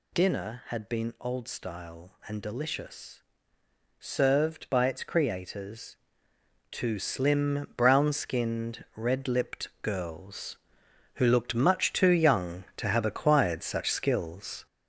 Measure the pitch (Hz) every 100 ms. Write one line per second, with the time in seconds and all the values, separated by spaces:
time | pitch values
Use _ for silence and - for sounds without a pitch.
0 | _ - 185 120 92 120 - 117 107 117
1 | 113 - 127 127 113 - 95 87 85 82
2 | 87 _ - 107 104 117 156 - 87 -
3 | - - _ _ _ _ _ _ _ _
4 | - - 135 139 156 160 - 127 127 131
5 | - 170 135 92 92 104 98 110 - -
6 | _ _ _ _ _ _ _ - 120 107
7 | - - 135 143 143 143 143 - 123 135
8 | 151 143 - 127 117 113 117 110 - -
9 | 117 135 131 123 120 - - _ - 95
10 | 85 82 98 - - - _ _ _ _
11 | _ - 123 123 - 117 151 185 - -
12 | 185 175 156 110 90 87 - - 110 113
13 | 107 - 151 151 95 85 - 95 - -
14 | - 120 82 90 - - - _